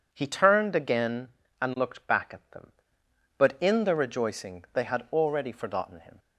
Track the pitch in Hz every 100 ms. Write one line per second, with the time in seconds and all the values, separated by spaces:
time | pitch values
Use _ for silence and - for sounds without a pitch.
0 | _ - 139 - 190 208 214 175 135 120
1 | 117 120 127 _ _ _ 127 127 127 -
2 | - 110 - 95 _ - - _ _ _
3 | _ _ _ _ 135 - 185 226 202 160
4 | 131 123 113 - 98 90 - 131 120 123
5 | - 156 156 147 123 - 107 95 90 85
6 | - - _